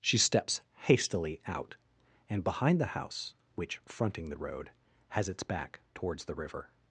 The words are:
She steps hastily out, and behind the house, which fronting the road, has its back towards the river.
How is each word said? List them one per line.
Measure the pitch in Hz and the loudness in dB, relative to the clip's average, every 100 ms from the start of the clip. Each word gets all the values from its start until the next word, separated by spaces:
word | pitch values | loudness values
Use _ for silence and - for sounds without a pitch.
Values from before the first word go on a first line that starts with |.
She | - 113 | 4 4
steps | - 117 - - _ | 6 4 2 -6 _
hastily | - - 127 - 95 80 80 | -6 6 6 6 0 -2 -4
out, | - 76 62 - _ _ _ _ _ | -6 -6 -6 -14 _ _ _ _ _
and | 101 | 0
behind | 90 - 139 175 | 0 2 4 4
the | 107 - | 2 -4
house, | - - - _ _ | -6 -10 -12 _ _
which | - 85 - | -6 -6 -6
fronting | - - 110 92 80 | -12 0 0 0 -8
the | 73 | -6
road, | 71 69 - _ _ _ _ | -6 -6 -10 _ _ _ _
has | 107 95 | -2 -2
its | 90 | -4
back | - 92 - - _ | -4 -4 -6 -12 _
towards | - 90 78 | -6 -4 -4
the | - | -6
river. | 80 76 76 - _ _ | -6 -6 -8 -12 _ _